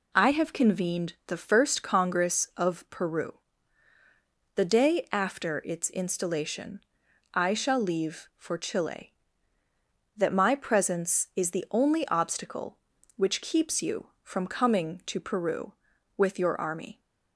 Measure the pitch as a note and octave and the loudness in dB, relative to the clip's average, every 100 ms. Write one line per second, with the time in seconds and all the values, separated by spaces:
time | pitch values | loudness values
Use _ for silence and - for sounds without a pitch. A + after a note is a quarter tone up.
0 | _ F#3 A3 D4 D#4 - A#3 F3+ F3 F3 | _ 4 4 4 0 4 4 4 0 -2
1 | E3+ - - E3+ - G#3+ C#4+ - - G3 | -4 -8 -8 -8 4 4 4 0 2 2
2 | F#3 F3 F3 - - - F3 F3 - - | 2 2 2 0 -4 0 0 0 -14 -6
3 | F3 D#3+ - - _ _ _ _ _ _ | -2 -2 -4 -10 _ _ _ _ _ _
4 | _ _ _ _ _ - F3+ A3+ C#4+ E4+ | _ _ _ _ _ -2 4 4 4 2
5 | - G#3 F#3+ - E3 D3+ - E3 - - | -2 -2 -2 -6 -6 -6 -6 -6 -6 -4
6 | F3+ - F#3 D#3+ D#3 - - G3+ _ _ | -4 -4 -2 -2 -4 -8 -10 -14 _ _
7 | _ _ _ F#3 F3+ G#3+ - C4 F#3+ E3 | _ _ _ -2 0 0 0 0 0 -2
8 | D#3+ E3 - _ - E3+ - G3+ D#3+ - | -4 -6 -18 _ -8 -6 -4 -2 -4 -6
9 | - _ _ _ _ _ _ _ _ _ | -16 _ _ _ _ _ _ _ _ _
10 | _ G#3 G3 F#3+ G3 C#4 - G#3+ F#3+ F3 | _ -2 0 4 2 2 2 2 2 -2
11 | E3+ - - - F3 F#3 - G#3+ C#4+ D#4+ | -2 -2 -2 -2 -2 -2 -2 2 2 2
12 | - E3+ E3 - - - - _ _ _ | 0 0 0 -4 -8 -10 -10 _ _ _
13 | _ - G3 - - D#4+ D#4+ - D#3+ F#2 | _ 0 0 0 0 0 0 -2 -4 -6
14 | - _ - F#3+ F#3 - B3 G#3 D#3+ F3+ | -10 _ -6 -4 -4 0 2 2 0 -8
15 | - F#3+ - F#3+ E3+ - - _ _ _ | -8 -8 -4 -4 -2 -4 -8 _ _ _
16 | _ - G3 - F3 - D#3+ D#3+ - - | _ 0 0 2 -2 0 -4 -6 -12 -18
17 | _ _ _ | _ _ _